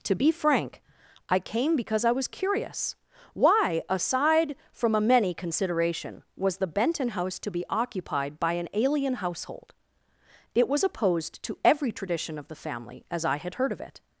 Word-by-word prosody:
To 195 - +1
be 285 - +4
frank, 305 -2 +1 0.5
I 185 - +4
came 245 - 0
because 220 -4 0
I 235 - +5
was 260 +1 0
curious. 405 +5 -2 0.4
Why, 170 - +4
aside 290 - +3 0.2
from 230 -2 +1
a 215 - +3
many 220 -4 +4
consideration, 170 -1 -2
was 190 -1 0
the 190 - -1
Benton 245 - 0
house 185 -4 -3
to 210 - -5
be 175 0 -3
occupied 170 - -2
by 165 0 +1
an 175 0 -3
alien 270 +4 +1
household? 180 -6 -7 0.8
It 245 - +4
was 290 +4 +1
opposed 185 - 0
to - - -5
every 285 -5 +5
tradition 170 -6 -4
of 150 +1 -11
the 155 - -10
family 120 -5 -9
as 170 -1 -3
I 145 -4 +1
had 180 +4 -8
heard 260 +1 0
of - - -5
it. - - -13
205 Hz, 175 wpm, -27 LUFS, 175-265 Hz, 0.8 s, I